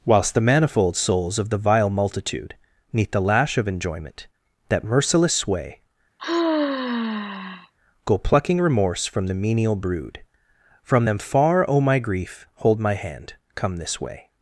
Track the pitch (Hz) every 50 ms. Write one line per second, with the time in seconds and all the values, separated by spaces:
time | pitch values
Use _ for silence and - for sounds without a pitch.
0 | _ 117 110 101 92 - - 123 113 120 131 151 160 147 - 110 95 87 85 -
1 | - - 98 90 87 87 98 110 101 107 110 101 104 104 107 113 107 101 98 98
2 | 101 98 - 98 - - - - - - - _ _ _ _ _ _ _ - 117
3 | 101 - - 104 92 98 104 117 139 151 - 135 104 101 92 90 85 90 78 82
4 | 78 71 - - - _ _ _ _ _ _ _ _ _ 107 87 - 107 120 139
5 | 139 - - 165 170 165 - - - - 98 87 71 71 - _ _ _ _ _
6 | _ _ _ _ - 330 339 339 339 330 311 302 294 277 269 262 254 247 240 233
7 | 226 226 220 214 208 202 196 190 190 190 190 185 - _ _ _ _ _ _ _
8 | _ - 107 92 - - 151 143 - - 180 175 175 170 135 107 98 90 85 -
9 | - - - 107 95 95 92 95 101 110 113 113 110 110 107 98 98 92 90 82
10 | 65 - - - - _ _ _ _ _ _ _ _ _ _ _ _ - 135 120
11 | 117 117 104 104 - - - 139 143 160 175 185 - - 139 143 139 135 135 135
12 | 117 110 95 92 90 - - - - _ _ _ - 113 110 107 110 104 101 95
13 | - 87 71 58 - - - _ _ _ _ - - 98 92 85 80 - - -
14 | 69 60 53 - - _ _ _